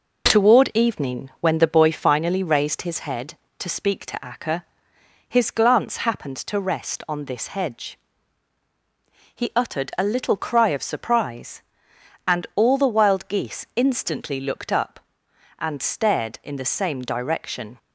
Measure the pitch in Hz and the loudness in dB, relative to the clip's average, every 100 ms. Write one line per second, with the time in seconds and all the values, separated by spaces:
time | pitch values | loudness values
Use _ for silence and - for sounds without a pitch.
0 | _ _ - 208 196 240 262 233 233 - | _ _ 2 4 8 8 6 2 0 0
1 | 135 123 135 _ 165 160 160 160 160 160 | -4 -4 -10 _ 0 2 4 6 4 4
2 | 156 151 165 190 175 147 147 - 175 165 | 2 2 0 -2 2 0 0 -4 -6 -6
3 | 151 123 143 - _ _ - - 202 196 | -6 -6 -8 -14 _ _ -8 -2 -2 -4
4 | - - 127 120 - 170 _ _ _ _ | -8 -10 -10 -8 -4 -4 _ _ _ _
5 | _ _ _ 247 233 - 226 247 123 - | _ _ _ 0 2 2 4 4 2 -4
6 | - - 139 131 - 202 190 135 - - | -4 -4 -8 -8 -4 -4 -2 -4 -6 -10
7 | - 147 139 123 - 196 165 117 - - | -6 -6 -6 -8 -6 -4 -6 -6 -14 -14
8 | _ _ _ _ _ _ _ _ _ _ | _ _ _ _ _ _ _ _ _ _
9 | _ _ _ _ 240 - 240 - 135 - | _ _ _ _ 0 0 0 -4 -4 -2
10 | 202 247 - 202 - 240 220 143 - 147 | -2 -2 -2 -2 2 2 4 0 -4 -8
11 | - 180 147 117 - - _ _ _ _ | 0 0 0 -8 -14 -18 _ _ _ _
12 | - _ - 175 - - 233 269 269 214 | -20 _ -2 0 0 2 2 4 2 4
13 | 208 190 - 202 120 - - - 269 247 | 4 2 0 -4 -4 -10 -6 0 0 0
14 | - 151 - 135 135 - - 175 - - | -4 -6 -4 -6 -4 -6 -2 -2 -2 -10
15 | _ _ _ _ _ _ 160 143 - - | _ _ _ _ _ _ -6 -4 -6 0
16 | 214 151 113 - - 143 127 - 190 135 | 2 2 -2 -8 -10 -6 -6 -2 -4 -4
17 | 127 120 127 160 - - 107 127 _ | -4 -4 -2 -4 -6 -10 -10 -14 _